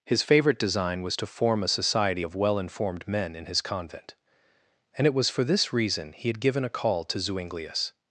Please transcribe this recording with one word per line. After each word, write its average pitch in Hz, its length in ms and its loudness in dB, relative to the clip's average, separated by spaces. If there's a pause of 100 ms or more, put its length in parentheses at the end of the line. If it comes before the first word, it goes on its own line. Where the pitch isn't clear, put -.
His - 180 0
favourite 151 360 6
design 92 420 0
was 90 160 -2
to - 80 -4
form 110 380 0
a 90 60 0
society 95 560 0
of 85 120 -6
well 101 240 2
informed 90 480 -4
men 98 280 -2
in 82 120 -10
his 90 140 -2
convent; 85 540 -8 (840)
and 139 100 4
it 139 80 4
was 131 140 2
for - 140 0
this 160 300 2
reason 98 400 0
he - 160 -4
had 113 120 -2
given 131 240 2
a 123 60 -4
call 95 360 0
to - 140 -4
Zuinglius. 87 760 -6 (180)